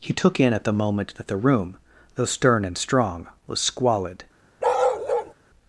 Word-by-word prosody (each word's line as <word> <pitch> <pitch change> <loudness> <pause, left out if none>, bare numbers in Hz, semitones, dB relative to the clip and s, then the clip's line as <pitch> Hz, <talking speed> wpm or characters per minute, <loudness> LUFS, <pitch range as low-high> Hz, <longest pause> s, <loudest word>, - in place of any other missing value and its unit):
He - - -4
took 185 -3 +2
in 130 -3 +6
at 105 -2 -2
the 110 - 0
moment 105 -2 -2
that - - -14
the 100 - -3
room, 95 -6 +1 0.4
though 125 - -1
stern 120 -5 +3
and 90 -1 -7
strong, 105 -11 0 0.2
was - - -3
squalid. 100 -8 0
105 Hz, 160 wpm, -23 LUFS, 95-125 Hz, 0.4 s, in